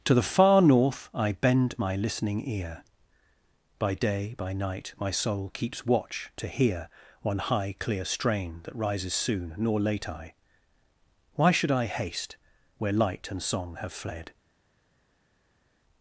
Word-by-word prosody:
To 135 Hz, -, +6 dB
the 125 Hz, -, +5 dB
far 195 Hz, +1 st, +8 dB
North 135 Hz, -5 st, +5 dB
I 105 Hz, -3 st, 0 dB
bend 125 Hz, +4 st, +3 dB
my 95 Hz, 0 st, -1 dB
listening 105 Hz, +1 st, -2 dB
ear; 85 Hz, -6 st, -6 dB, 0.9 s
By 100 Hz, -2 st, 0 dB
day, 100 Hz, 0 st, -2 dB
by 95 Hz, -4 st, -6 dB
night, 95 Hz, -1 st, -5 dB
my 100 Hz, -1 st, -2 dB
soul 100 Hz, 0 st, -1 dB
keeps 120 Hz, +2 st, -5 dB
watch 120 Hz, -5 st, 0 dB
to -, -, -5 dB
hear 105 Hz, -12 st, 0 dB, 0.3 s
One 100 Hz, -2 st, -2 dB
high, 100 Hz, 0 st, -1 dB
clear 100 Hz, -4 st, -3 dB
strain 90 Hz, -4 st, -2 dB
that -, -, -12 dB
rises 100 Hz, -5 st, -2 dB
soon 90 Hz, -9 st, -1 dB
nor 110 Hz, 0 st, +1 dB
late 105 Hz, -1 st, -1 dB
I" 80 Hz, 0 st, -11 dB, 1.0 s
Why 175 Hz, +5 st, +6 dB
should 165 Hz, -2 st, +2 dB
I 130 Hz, -3 st, +2 dB
haste 100 Hz, -, -5 dB, 0.4 s
where 100 Hz, -2 st, -1 dB
light 105 Hz, -4 st, 0 dB
and 95 Hz, -4 st, -6 dB
song 90 Hz, -6 st, -3 dB
have -, -, -7 dB
fled -, -, -9 dB
105 Hz, 145 wpm, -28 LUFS, 95-120 Hz, 1.0 s, far